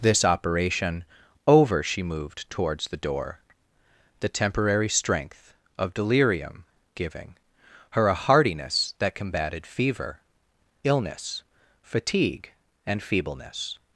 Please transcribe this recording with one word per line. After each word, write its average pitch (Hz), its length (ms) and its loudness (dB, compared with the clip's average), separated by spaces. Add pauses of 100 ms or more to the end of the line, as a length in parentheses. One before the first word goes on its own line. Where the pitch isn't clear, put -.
This 110 240 4
operation 87 800 0 (400)
over, 131 380 6
she - 180 -4
moved 80 480 -6
towards 78 380 -4
the 85 100 -8
door, 69 400 -4 (840)
the - 100 -2
temporary 104 600 0
strength - 640 -2 (240)
of 92 160 -4
delirium 107 720 0 (300)
giving, - 420 -10 (540)
her 110 160 4
a 95 80 4
hardiness 104 840 2
that 98 160 -2
combated 82 540 -4
fever, - 520 -4 (640)
illness, 139 600 -2 (400)
fatigue, 113 680 -2 (320)
and 101 200 -4
feebleness. - 760 -4 (180)